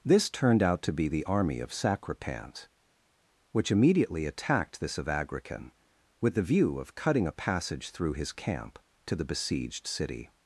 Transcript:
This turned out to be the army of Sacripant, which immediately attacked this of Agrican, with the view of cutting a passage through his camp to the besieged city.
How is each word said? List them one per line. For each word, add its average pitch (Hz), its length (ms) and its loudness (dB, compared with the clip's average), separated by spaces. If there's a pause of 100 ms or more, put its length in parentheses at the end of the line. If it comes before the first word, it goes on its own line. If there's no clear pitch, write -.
This 190 280 4
turned 117 320 6
out 90 200 4
to 87 100 0
be 78 140 2
the 76 180 0
army 90 360 0
of - 140 -8
Sacripant, 71 960 -4 (800)
which 110 180 0
immediately 110 560 4
attacked - 540 -2
this - 180 -4
of 71 100 -4
Agrican, 69 640 -6 (480)
with 117 140 2
the 107 80 2
view 92 380 2
of - 160 -12
cutting 135 320 2
a 71 40 -2
passage 85 600 -4
through 80 220 -2
his 71 180 -6
camp - 480 -8 (260)
to - 80 -4
the 80 100 -4
besieged 69 640 -6
city. 64 460 -8 (140)